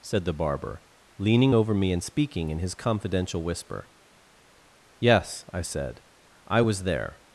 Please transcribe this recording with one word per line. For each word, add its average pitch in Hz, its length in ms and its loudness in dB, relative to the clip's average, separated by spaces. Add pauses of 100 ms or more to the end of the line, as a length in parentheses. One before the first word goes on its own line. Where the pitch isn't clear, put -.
said 95 240 -2
the 85 80 -2
barber, 71 480 -4 (360)
leaning 117 360 4
over 110 220 4
me 98 180 2
and 87 120 0
speaking 87 480 -4
in 78 80 -4
his 90 160 -4
confidential 92 680 -2
whisper. 82 460 -6 (1080)
"Yes," 113 520 2
I 92 100 -4
said, 69 400 -6 (460)
"I 117 140 4
was 107 240 2
there." 62 360 -4 (160)